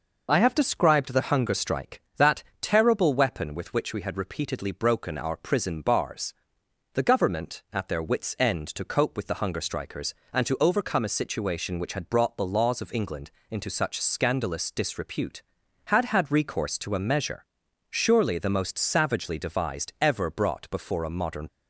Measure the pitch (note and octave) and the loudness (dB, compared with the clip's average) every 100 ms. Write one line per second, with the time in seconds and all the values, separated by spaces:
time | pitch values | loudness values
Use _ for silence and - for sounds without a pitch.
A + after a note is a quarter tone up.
0 | _ _ - D#3 A#3+ - C4+ - E3 D3+ | _ _ 0 4 4 4 0 4 6 4
1 | C3 B2+ - C3+ A2+ G2 - D2 C2+ - | 4 0 2 2 2 0 0 -2 -4 -18
2 | _ - D3 - - _ - G#3+ A#3 A3+ | _ 2 2 2 -10 _ 2 4 4 4
3 | E3+ B2+ C3+ - D2+ D2+ E2+ A#2+ - G#2+ | 2 4 0 0 -4 -4 -2 -4 -2 -6
4 | F#2 F#2 F#2+ - D3 C3 G2+ F#2 A#2 A#2 | -4 -4 -4 -4 -4 -2 -4 0 2 2
5 | - D2+ D#2+ D#2+ - C3+ F#2 D#2+ F#2+ A2+ | -2 -4 -4 -6 -2 0 0 -2 2 2
6 | C#2 - - _ _ _ _ _ _ - | 0 -6 -10 _ _ _ _ _ _ -2
7 | C3 B3+ D3 D#2+ E2 - _ G2 - E2+ | 2 2 2 0 -6 -12 _ -6 -2 -4
8 | D#2+ B2 - - B2+ E2+ D#2 - F#2+ - | 0 -2 -2 0 0 0 -6 -8 -2 0
9 | D3+ - - G2+ G2+ E2 - D#2 C#2+ D2 | 0 -2 -6 -4 -2 -2 -4 -6 -6 -8
10 | D2 - _ B2 C3 C3 E3 F#3 - C#3 | -8 -8 _ -4 -2 2 2 2 -2 -2
11 | A2 - B2 - G2+ E2+ - F2 F2 F#2+ | 0 -2 -2 -2 -2 -2 -4 -4 -4 -6
12 | E2 A#2 A#2 - F#2 G2+ A#2 B2 G2+ A#2+ | 0 2 2 0 0 2 2 0 -4 -4
13 | G2+ D2 C#2+ _ _ G#2+ G2+ - G2 - | -4 -6 -10 _ _ -6 -4 -2 -2 0
14 | - - B2 C3 A2 E2 - - G2 - | -2 2 0 0 -2 -2 -4 -2 -4 -4
15 | E2 - A#2+ - _ _ _ _ - G#3+ | -6 -4 -6 -8 _ _ _ _ 0 0
16 | A#3+ G#3 D#3 D3+ D3+ - D2+ - - G2 | 2 0 2 0 0 -4 -2 -2 -2 -2
17 | G2+ C#3+ - - _ _ _ _ _ - | 0 0 -2 -8 _ _ _ _ _ -2
18 | - A#3 C#3+ E2+ G2 G2 F#2+ - - E3 | 4 4 4 0 0 0 0 -2 0 2
19 | D#3 A2+ - D#2+ E2+ F#2 D#2+ C#2 - _ | 2 -2 -2 -6 -4 -2 -2 -4 -8 _
20 | D#3 A2+ E2+ F#2 G2+ C#2 - F#2 - F2 | 2 2 -4 0 0 0 -6 -8 -2 -2
21 | D#2+ F2 E2+ D2+ D#2 _ | -2 -2 -4 -4 -10 _